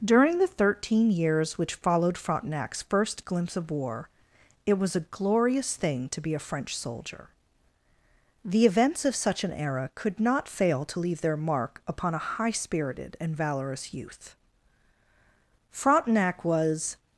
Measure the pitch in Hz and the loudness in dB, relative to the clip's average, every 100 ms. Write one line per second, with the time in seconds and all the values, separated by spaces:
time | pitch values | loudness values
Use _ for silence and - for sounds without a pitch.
0 | 214 233 294 349 370 - 202 208 - 220 | 8 8 8 4 0 4 2 2 0 4
1 | 226 175 160 156 160 - 165 - 185 170 | 4 4 4 2 0 -2 -4 0 2 4
2 | 175 175 - 160 190 151 113 - - 196 | 2 0 -4 -4 -4 -6 -6 -8 0 0
3 | 214 - - 175 175 190 160 147 131 113 | 0 -4 -4 -4 -2 -4 -4 -4 -4 -6
4 | - _ _ _ _ _ - 196 190 180 | -10 _ _ _ _ _ 0 2 2 -2
5 | 160 - 196 226 240 262 262 - 170 127 | -6 -4 0 2 2 0 -2 -2 -2 -2
6 | 131 - 156 151 - 151 - - 127 117 | -6 -6 -4 -4 -4 -8 -6 -8 -8 -8
7 | - - - _ _ _ _ _ _ _ | -12 -14 -20 _ _ _ _ _ _ _
8 | _ _ _ _ - 214 233 180 262 349 | _ _ _ _ 0 4 6 6 2 2
9 | 285 - 214 180 180 147 147 131 131 - | -2 0 -2 0 -4 -4 -4 -4 -6 -4
10 | 220 185 226 269 - - 185 135 147 175 | -6 0 0 0 -4 0 2 2 -2 -4
11 | 175 165 160 151 160 143 117 - - - | -4 -2 -2 -2 -2 -2 -2 -8 -10 -4
12 | 180 160 - - 226 220 - 165 139 - | -4 -4 -6 -2 -2 -2 -2 -2 -2 -6
13 | - - 165 156 151 135 135 131 - 139 | -12 -6 -6 -2 -2 -2 -4 -8 -10 -10
14 | - - - _ _ _ _ _ _ _ | -12 -16 -20 _ _ _ _ _ _ _
15 | _ _ _ _ _ _ _ - 269 302 | _ _ _ _ _ _ _ -2 4 4
16 | 240 220 185 - 170 165 160 156 - - | 4 2 2 0 0 2 2 -2 -6 -10
17 | _ | _